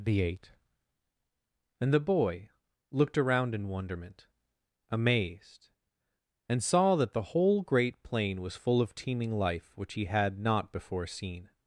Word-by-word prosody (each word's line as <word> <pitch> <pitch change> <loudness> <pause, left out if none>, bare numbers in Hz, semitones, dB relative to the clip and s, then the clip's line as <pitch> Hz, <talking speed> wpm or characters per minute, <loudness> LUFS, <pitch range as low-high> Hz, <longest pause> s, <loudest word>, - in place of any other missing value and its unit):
The 105 -2 +2
eight 90 +1 -4 1.3
And 130 +3 +1
the 150 - +7
boy 145 - 0 0.4
looked 145 +2 +2
around 125 -3 +2
in 100 -2 -5
wonderment, 95 -1 -9 0.6
amazed, 115 -6 0 0.8
and 120 -1 0
saw 185 - +5
that 130 - +1
the 115 - -1
whole 185 - +3
great 125 -8 +1
plain 100 -5 -2
was 90 -1 -8
full 120 +8 +2
of 110 -5 -2
teeming 115 -4 -3
life 90 -3 -3
which 100 0 -9
he 105 - -3
had 100 -2 0
not 110 -1 0
before 90 -1 -6
seen. 90 +1 -10
110 Hz, 145 wpm, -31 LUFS, 95-125 Hz, 1.3 s, the